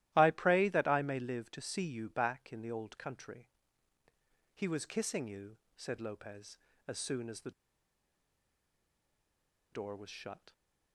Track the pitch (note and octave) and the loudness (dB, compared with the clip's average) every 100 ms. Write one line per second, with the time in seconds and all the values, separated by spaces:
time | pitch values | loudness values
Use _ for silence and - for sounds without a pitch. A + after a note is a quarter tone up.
0 | _ - D#3+ D#3+ F3+ F3+ G3+ E3+ D3+ C#3+ | _ 8 8 8 6 6 6 4 4 4
1 | C#3+ C3+ B2 B2 A2 - - - F3 A#2 | 2 -2 -2 -4 -6 -12 -6 -2 -2 -4
2 | A2 C#3 A#2+ C3 - A2+ A#2 A2+ G#2+ - | -4 0 0 0 -12 -10 -6 -6 -8 -10
3 | - A#2+ - G#2+ - _ _ _ _ _ | -10 -10 -14 -14 -16 _ _ _ _ _
4 | _ _ _ _ _ - F#3+ D#3 - - | _ _ _ _ _ -4 -2 -2 -2 -4
5 | G#3+ G3 A#2 G2 G2+ A2 _ - - A2+ | -2 -2 -4 -6 -10 -16 _ -12 -8 -4
6 | A2+ G#2 G#2+ G2+ G2+ - _ _ - A#2+ | -6 -8 -12 -14 -16 -20 _ _ -10 -8
7 | - C3 A#2 A2 - - _ _ _ _ | -4 -4 -4 -8 -12 -14 _ _ _ _
8 | _ _ _ _ _ _ _ _ _ _ | _ _ _ _ _ _ _ _ _ _
9 | _ _ _ _ _ _ _ A#2+ G2+ G2+ | _ _ _ _ _ _ _ -6 -6 -6
10 | G2+ - G2+ - - _ _ _ _ | -10 -12 -12 -12 -16 _ _ _ _